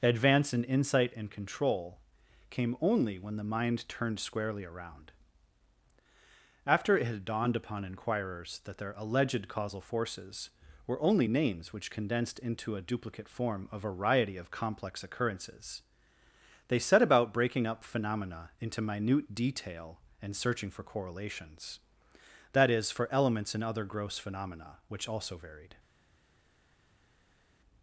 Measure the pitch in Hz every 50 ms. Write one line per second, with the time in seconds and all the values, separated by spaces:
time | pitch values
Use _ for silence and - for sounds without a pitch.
0 | - 120 120 113 120 139 135 143 143 143 - 120 117 127 131 135 139 - - 131
1 | 123 123 - 113 104 101 - 104 101 - - - 143 135 110 92 85 87 92 -
2 | - _ _ _ _ _ - - - _ - - 120 117 123 - 156 185 240 220
3 | 135 107 98 90 92 104 107 107 104 107 113 113 120 117 120 113 - - - -
4 | 120 113 110 98 - - - 110 107 110 107 101 95 82 85 90 87 87 80 73
5 | 76 - - _ - _ _ _ _ _ _ _ _ _ _ _ _ _ _ _
6 | _ _ _ _ _ _ - - _ _ _ _ _ 143 151 170 - - 202 -
7 | 123 117 113 104 95 113 110 110 117 120 117 110 - - 107 101 98 92 92 -
8 | - 117 110 104 98 92 90 85 85 - - - _ - 98 - 104 98 - 101
9 | 107 107 117 135 139 127 123 113 98 - - 110 104 104 95 98 - - 120 113
10 | 113 - - - 92 98 - - - - _ _ - - - - - - 123 -
11 | 151 180 220 180 123 107 117 143 160 123 95 82 82 - - 104 - - - -
12 | 107 101 117 120 120 113 - - 127 117 117 - - 113 107 98 90 - 123 120
13 | - 110 - - 107 - - - 123 120 107 95 95 - 110 104 98 107 95 90
14 | 98 107 127 131 113 101 95 90 87 - - - 117 110 104 - - 92 - -
15 | - 92 - - 123 117 98 95 - - - - - - - - _ _ _ _
16 | _ _ _ _ _ _ _ _ - - - - _ - 127 120 - - 185 220
17 | - - 139 120 120 110 98 120 123 123 - 131 117 113 113 - - - - 117
18 | 107 107 110 107 98 92 85 80 85 - - _ - 113 - - 110 107 104 104
19 | 107 117 131 147 - - 101 104 120 135 131 - - 95 85 82 82 80 82 -
20 | - - - _ - 101 101 - - 123 120 - 107 98 - - 92 - - 107
21 | 95 90 85 90 - 85 - - 87 78 78 78 - - - - _ _ _ _
22 | _ _ _ - - - - - - _ - 135 135 120 117 113 104 - - -
23 | 120 - 135 135 139 131 113 107 101 - - 110 113 113 107 113 107 92 98 107
24 | 104 101 - - - 101 95 95 98 95 85 82 78 76 73 - _ _ 107 95
25 | - - 110 107 - - 95 82 85 80 76 76 78 95 - - _ _ _ _
26 | _ _ _ _ _ _ _ _ _ _ _ _ _ _ _ _ _ _ _ _
27 | _ _ _ _ _ _ _ _ _ _ _ _ _ _ _ _